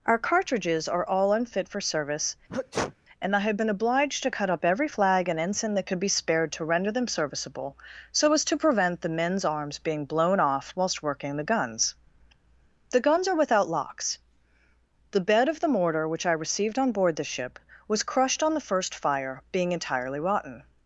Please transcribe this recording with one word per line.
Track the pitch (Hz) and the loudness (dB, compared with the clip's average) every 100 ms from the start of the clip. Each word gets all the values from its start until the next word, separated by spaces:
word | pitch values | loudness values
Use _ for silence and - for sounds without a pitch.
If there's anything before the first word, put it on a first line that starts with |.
Our | - 226 | 2 2
cartridges | - 349 381 240 170 160 156 | 2 0 2 -2 0 -2 0
are | 175 | -2
all | - 190 196 | 0 2 2
unfit | 214 240 196 180 | 2 0 -4 -4
for | 202 | -6
service, | - 156 143 151 - - _ 254 - - - - _ _ | -2 -2 -2 -4 -4 -6 _ -8 -4 -4 -4 -8 _ _
and | 185 | -2
I | 202 | 0
have | 208 214 | 0 0
been | 220 | 0
obliged | 196 226 262 285 - | 0 2 2 0 -2
to | 262 | -4
cut | - 196 | -2 -2
up | 170 | 2
every | 175 196 302 | 2 2 0
flag | - 196 185 180 | 2 4 4 2
and | 160 | -2
ensign | 170 208 220 | -2 -2 -2
that | 202 - | -2 -2
could | 180 | -2
be | 196 | 0
spared | - - 160 160 | -2 0 0 0
to | - | -4
render | 160 170 196 | -2 0 0
them | 226 240 | -2 -2
serviceable, | - 147 139 135 131 135 - - - - | -2 -4 -4 -10 -10 -10 -12 -20 -20 -6
so | - 302 | 2 4
as | 311 - | 4 2
to | 311 | 2
prevent | 320 214 180 175 | 4 4 2 0
the | 175 | -4
men's | 165 170 190 | 0 0 0
arms | 180 151 147 - | 0 -2 -6 -6
being | 165 151 | -4 -4
blown | 139 156 170 190 | -2 2 2 4
off | 147 135 - | 4 2 -4
whilst | - 180 - | -4 -2 -2
working | 151 135 143 147 | -4 -4 -4 -4
the | |
guns. | 151 226 123 113 - - _ _ _ _ _ _ _ _ _ | 0 0 -2 -2 -4 -4 _ _ _ _ _ _ _ _ _
The | 254 | 2
guns | 269 330 370 | 4 2 2
are | 330 | 2
without | 285 214 175 | 4 4 2
locks. | 160 - - - - _ _ _ _ _ _ _ _ _ | -2 -4 -8 -8 -8 _ _ _ _ _ _ _ _ _
The | 202 | -2
bed | 180 214 262 | 4 4 4
of | 311 | 2
the | 330 | 0
mortar | 226 175 156 156 | 2 2 0 -2
which | 165 180 | -2 0
I | |
received | 165 160 - 214 220 | 0 -2 -2 -2 0
on | 262 | 0
board | 202 185 | 2 2
the | 156 | 2
ship | 143 - 127 - _ - - | -6 -6 -8 -12 _ -20 -4
was | 214 | -4
crushed | - - 262 - | 0 2 2 2
on | 311 | 0
the | 311 | 0
first | - 185 185 | -2 -2 -2
fire, | - 156 139 135 131 _ | -4 -2 0 -4 -10 _
being | 190 175 | -2 -2
entirely | 170 - 131 127 139 | -2 -2 -4 -4 -4
rotten. | 175 208 143 117 - _ | -2 -2 -4 -18 -20 _